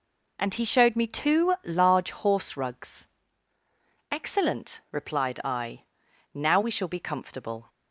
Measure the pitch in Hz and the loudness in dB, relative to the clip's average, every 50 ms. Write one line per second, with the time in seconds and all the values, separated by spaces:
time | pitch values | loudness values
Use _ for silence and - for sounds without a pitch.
0 | _ _ _ _ _ _ _ - - 196 - - 233 - - 262 240 240 226 233 | _ _ _ _ _ _ _ -4 -4 -2 -2 -2 -2 2 4 6 6 6 4 2
1 | 233 226 - - - 294 302 320 339 359 370 - - - 165 175 180 185 185 185 | -2 -2 -2 -2 0 2 2 4 4 2 0 -2 -4 -4 2 4 6 6 6 4
2 | 180 - - - - 208 196 196 - - - 143 131 127 123 _ - - - - | 2 -2 -12 0 2 2 2 2 0 -6 -4 -4 -4 -6 -6 _ -8 -6 -6 -6
3 | - _ _ _ _ _ _ _ _ _ _ _ _ _ _ _ _ _ _ _ | -10 _ _ _ _ _ _ _ _ _ _ _ _ _ _ _ _ _ _ _
4 | _ _ 294 311 - - - 392 359 233 139 120 - - - - _ _ - 147 | _ _ -8 -4 -4 -2 0 2 2 2 0 -2 -6 -8 -10 -10 _ _ -6 -6
5 | - - 156 143 135 127 127 - - 135 127 123 120 117 120 123 _ _ _ _ | -6 -2 -2 -2 -2 -2 -4 -4 -4 -4 -2 -2 -4 -6 -10 -14 _ _ _ _
6 | _ _ _ _ _ _ _ 143 147 156 170 196 214 233 214 - 190 160 180 180 | _ _ _ _ _ _ _ -2 0 4 4 4 2 0 -2 -2 -2 -4 -4 -6
7 | - - 156 127 - - - 131 117 113 113 113 117 _ _ _ _ _ | -6 -6 -6 -6 -8 -10 -12 -10 -8 -8 -8 -8 -10 _ _ _ _ _